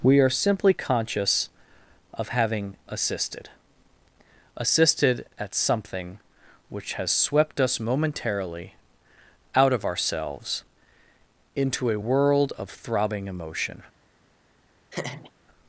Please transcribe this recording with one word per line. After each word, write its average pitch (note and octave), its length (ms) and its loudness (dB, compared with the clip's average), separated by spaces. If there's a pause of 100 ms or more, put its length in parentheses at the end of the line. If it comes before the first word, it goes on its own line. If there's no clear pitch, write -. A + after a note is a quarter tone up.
We C3+ 160 8
are C3 120 6
simply G3 420 4
conscious - 760 0 (680)
of A2+ 120 -4
having A2 460 0 (120)
assisted - 640 -6 (1080)
assisted B2+ 680 2 (160)
at G#2 160 -8
something F#2 640 -2 (520)
which - 240 -8
has F#2 200 -4
swept - 480 2
us B2+ 180 0
momentarily A2+ 960 -2 (840)
out C3+ 160 6
of A2 140 0
ourselves D#2+ 800 -4 (920)
into C3 360 0
a G#2+ 80 0
world C#3 640 2
of G#2 120 -8
throbbing G#2 560 -2
emotion. F2 560 -6 (1900)